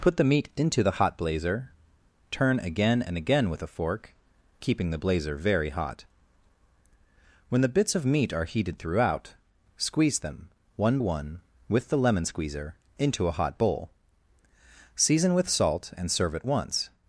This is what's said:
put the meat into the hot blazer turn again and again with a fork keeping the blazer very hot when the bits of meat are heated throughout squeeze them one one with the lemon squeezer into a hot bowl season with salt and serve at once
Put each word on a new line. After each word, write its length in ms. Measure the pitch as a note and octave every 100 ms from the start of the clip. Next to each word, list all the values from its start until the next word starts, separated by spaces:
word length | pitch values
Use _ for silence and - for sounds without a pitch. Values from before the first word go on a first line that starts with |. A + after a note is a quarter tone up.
put 160 | F3+ F3
the 60 |
meat 260 | C3+ D3 - -
into 240 | D#3+ -
the 160 | G2 -
hot 180 | F#2+
blazer 580 | - E2 D#2+ E2+ G#2+ C3 - _ _ _ _ _
turn 280 | - C3+ B2+
again 440 | F2+ D#2+ G#2+ A#2+
and 140 | G2 F2
again 340 | D#2+ C#3+ G#2
with 100 | D#2+
a 60 | -
fork 480 | - E2 G#2 - _ _ _ _ _
keeping 300 | - A#2+ F2
the 80 | D#2
blazer 380 | F#2 F2+ D2
very 340 | C#2+ F#2 F#2 D2+
hot 360 | D#2 D2 - - _ _ _ _ _ _ _ _ _ _ _ _ _ _
when 120 | B2
the 80 | C3
bits 240 | D#3+ G#3
of 100 | F#3
meat 300 | C3 D3+ A#2
are 120 | E2
heated 340 | E2 A2+ F2+ D#2+
throughout 560 | E2 F#2+ A#2 D2+ - - _ _ _ -
squeeze 400 | - - D#3 -
them 320 | D2+ B1+ E2 _ _
one 220 | - G#2+ C3+
one 440 | G#2 D#2+ D2 E2+ _ _ -
with 200 | G2+ -
the 100 | D3
lemon 260 | B2 G2+
squeezer 520 | E2 - D2+ D2 D2+ - _ -
into 300 | C#3+ - F2
a 100 | D#2+
hot 220 | D#2 -
bowl 320 | A2 D#2+ - _ _ _ _ _ _ _ - - -
season 400 | - - D#3+ F3+
with 160 | F3+ F3+
salt 420 | - F2+ E2+ - -
and 120 | F2
serve 240 | - F2
at 120 | D#2+ B2+
once 420 | C3+ - - - _